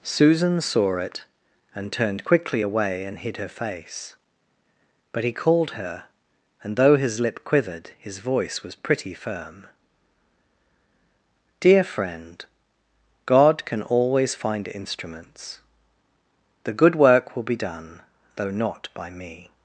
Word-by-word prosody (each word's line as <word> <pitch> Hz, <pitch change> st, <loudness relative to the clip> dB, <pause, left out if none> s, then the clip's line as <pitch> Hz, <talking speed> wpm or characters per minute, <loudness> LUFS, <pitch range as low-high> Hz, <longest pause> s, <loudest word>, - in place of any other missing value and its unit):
Susan 165 Hz, +4 st, +4 dB
saw 100 Hz, -, 0 dB
it, 90 Hz, +1 st, -7 dB, 0.5 s
and 100 Hz, 0 st, -9 dB
turned 105 Hz, -5 st, -3 dB
quickly 165 Hz, -10 st, +1 dB
away 100 Hz, -3 st, -2 dB
and 100 Hz, +1 st, -10 dB
hid -, -, -8 dB
her -, -, -7 dB
face; -, -, -10 dB, 1.0 s
but 115 Hz, -, -4 dB
he 120 Hz, -, 0 dB
called 165 Hz, +4 st, +1 dB
her, -, -, -9 dB, 0.6 s
and 105 Hz, +1 st, -8 dB
though 140 Hz, +3 st, +7 dB
his 125 Hz, -5 st, -2 dB
lip 115 Hz, -1 st, -3 dB
quivered 95 Hz, -, -1 dB
his 100 Hz, -3 st, -12 dB
voice 130 Hz, +4 st, -3 dB
was -, -, -13 dB
pretty -, -, -3 dB
firm. -, -, -11 dB, 1.9 s
"Dear 190 Hz, +1 st, +7 dB
friend, 85 Hz, -, -8 dB, 0.8 s
God 145 Hz, +5 st, +6 dB
can 110 Hz, -2 st, -5 dB
always 125 Hz, +3 st, +1 dB
find 105 Hz, -3 st, -5 dB
instruments. 85 Hz, -4 st, -11 dB, 1.0 s
The 110 Hz, -, -5 dB
good 165 Hz, +6 st, +6 dB
work 130 Hz, -3 st, +5 dB
will 120 Hz, -, -4 dB
be 120 Hz, +1 st, -2 dB
done, 80 Hz, -4 st, -10 dB, 0.3 s
though 100 Hz, -2 st, -5 dB
not 110 Hz, +2 st, -5 dB
by 85 Hz, -2 st, -11 dB
me." 90 Hz, -1 st, -16 dB
110 Hz, 130 wpm, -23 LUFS, 95-135 Hz, 1.9 s, though